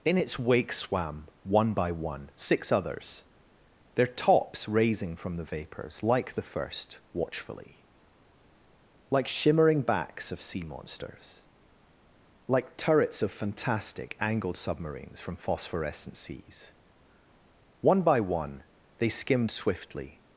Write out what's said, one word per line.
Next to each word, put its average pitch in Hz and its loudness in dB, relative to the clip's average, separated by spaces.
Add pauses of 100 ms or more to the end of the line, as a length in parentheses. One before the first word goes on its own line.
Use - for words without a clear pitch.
In 175 4
its - 0
wake 123 4
swam, 76 -2 (140)
one 107 4
by 90 0
one, 76 -6
six - 2
others - -2 (680)
their 123 4
tops - 2
raising 104 2
from 90 -8
the 85 -4
vapors - -8
like 120 0
the - -4
first, - -6 (120)
watchfully; - -8 (1300)
like 135 2
shimmering 156 4
backs - 0
of 90 -8
sea - -4
monsters; - -10 (1000)
like 127 0
turrets - 4
of 101 -2
fantastic - -2
angled 104 0
submarines 78 -4
from 90 -8
phosphorescent - -4
seas. - -4 (1080)
One 180 6
by 147 6
one 78 -4 (320)
they 117 2
skimmed 120 0
swiftly - -4 (100)